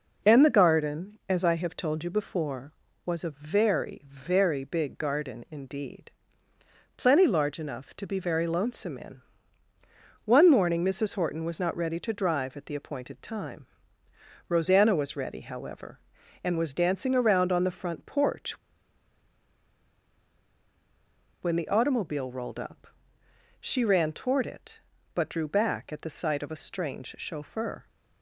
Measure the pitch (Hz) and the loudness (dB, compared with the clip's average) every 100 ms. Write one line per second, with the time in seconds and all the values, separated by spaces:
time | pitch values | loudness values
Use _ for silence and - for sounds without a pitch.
0 | _ _ 214 233 294 220 175 160 147 151 | _ _ 6 8 8 6 6 4 0 -4
1 | 196 208 - 185 175 165 170 - 160 156 | -8 -14 -2 0 2 0 -2 -4 -4 -4
2 | 170 202 - 185 151 131 143 _ _ _ | -2 -4 -2 -4 -2 -6 -10 _ _ _
3 | - 170 165 139 147 196 220 160 - - | -6 -4 -6 -8 -2 2 2 0 -2 -10
4 | 139 135 135 185 190 143 139 170 143 - | -18 -16 0 2 2 0 -2 -2 -2 -4
5 | 151 143 143 117 - 151 135 139 143 - | -2 -2 -6 -10 -12 -12 -8 -8 -8 -12
6 | - _ _ _ _ _ _ _ _ - | -20 _ _ _ _ _ _ _ _ -2
7 | 254 302 349 170 147 156 151 123 - - | 4 6 6 4 0 -2 -8 -8 -12 -12
8 | 180 190 175 165 170 165 233 - 180 139 | -6 -4 0 0 0 0 -2 -4 -8 -8
9 | - 131 _ _ _ _ _ _ _ _ | -12 -16 _ _ _ _ _ _ _ _
10 | - _ - 247 349 254 175 170 185 190 | -20 _ 4 8 8 8 4 2 0 0
11 | 214 - 165 160 160 165 175 - 165 165 | -2 0 -2 -2 -6 -2 -2 0 -2 -2
12 | 233 208 185 151 131 143 - 143 - 135 | -6 -2 0 0 -2 -8 -8 -8 -6 -8
13 | 127 123 - 220 151 - - _ _ _ | -8 -14 -10 -8 -8 -10 -16 _ _ _
14 | _ _ - - _ 170 165 190 220 170 | _ _ -20 -20 _ 0 4 6 6 4
15 | 143 143 131 - 120 127 135 - - 131 | -2 -4 -6 -8 -10 -10 -8 -10 -14 -18
16 | _ _ - - 180 170 160 135 175 190 | _ _ -20 -8 -4 -2 -2 0 0 0
17 | 262 262 233 185 180 180 180 - 180 165 | 0 2 2 2 2 2 0 -2 -8 -8
18 | - - 285 - - - _ _ _ _ | -4 0 0 -2 -10 -12 _ _ _ _
19 | _ _ _ _ _ _ _ _ _ _ | _ _ _ _ _ _ _ _ _ _
20 | _ _ _ _ _ _ _ _ _ _ | _ _ _ _ _ _ _ _ _ _
21 | _ _ _ _ 175 165 - 208 247 254 | _ _ _ _ -2 -2 0 2 2 0
22 | 165 143 131 127 123 120 117 - - _ | -2 -4 -4 -6 -6 -6 -10 -12 -20 _
23 | _ _ _ _ _ _ - 262 226 185 | _ _ _ _ _ _ -6 -2 4 4
24 | 156 - - 277 180 - - - _ _ | 2 -2 -2 -2 -2 -10 -20 -20 _ _
25 | _ - 151 165 151 196 220 110 - 151 | _ -4 -2 -4 -2 0 0 -4 -6 -10
26 | 160 - 165 147 143 156 - - 160 - | -8 -6 -4 -2 -4 -10 -10 -6 -6 -6
27 | - - - 156 151 - 226 - _ _ | -12 -12 -10 -10 -8 -6 -6 -8 _ _
28 | _ _ | _ _